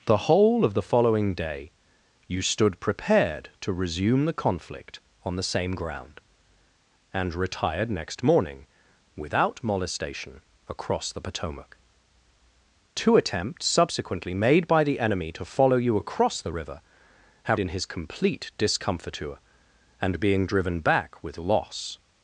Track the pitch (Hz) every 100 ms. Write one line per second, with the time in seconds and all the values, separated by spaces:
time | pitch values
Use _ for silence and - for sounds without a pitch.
0 | - 104 - 170 214 240 139 104 - 123
1 | 117 110 101 90 80 69 76 _ _ _
2 | _ _ - 92 - - 107 90 - -
3 | - 214 104 71 - _ - 90 92 82
4 | 101 131 156 160 123 87 - 71 - -
5 | _ _ 95 90 92 - 90 92 82 69
6 | 64 69 _ _ _ _ _ _ _ _
7 | _ 95 92 82 92 - 85 80 117 90
8 | 80 - 127 165 82 67 - _ _ _
9 | _ - 76 120 185 - 113 98 90 -
10 | 73 67 71 67 _ _ - - - 87
11 | - - - - 85 69 - - _ _
12 | _ _ _ _ _ _ _ _ _ -
13 | - 226 - 92 98 - - - 170 -
14 | - 92 90 92 110 165 170 160 147 123
15 | 113 98 82 - 92 - 135 127 120 104
16 | - - 233 - 92 82 76 65 _ _
17 | _ _ _ _ - 107 92 92 - -
18 | 80 - 196 147 - - 104 - - 87
19 | - - 76 69 _ _ _ _ _ _
20 | 95 85 104 98 95 101 90 85 78 151
21 | 73 - 78 69 87 110 - - - -
22 | _ _